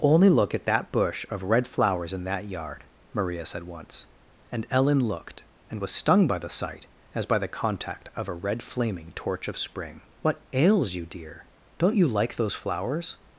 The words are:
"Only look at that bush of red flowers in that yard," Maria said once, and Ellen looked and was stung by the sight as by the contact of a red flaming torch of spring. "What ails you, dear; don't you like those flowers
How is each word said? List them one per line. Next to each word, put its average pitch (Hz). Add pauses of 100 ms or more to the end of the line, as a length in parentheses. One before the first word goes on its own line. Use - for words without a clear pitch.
"Only 165
look 117
at 104
that 110
bush 95
of 95
red 113
flowers 90
in 92
that 92
yard," 80 (280)
Maria 90
said 85
once, 82 (440)
and 110
Ellen 135
looked 104 (260)
and 110
was 98
stung 185
by 98
the 80
sight - (280)
as 107
by 127
the 98
contact -
of 98
a 87
red 101
flaming 92
torch -
of 101
spring. - (220)
"What 156 (120)
ails 139
you, 87
dear; 80 (300)
don't 202
you 175
like 107
those 110
flowers 104 (200)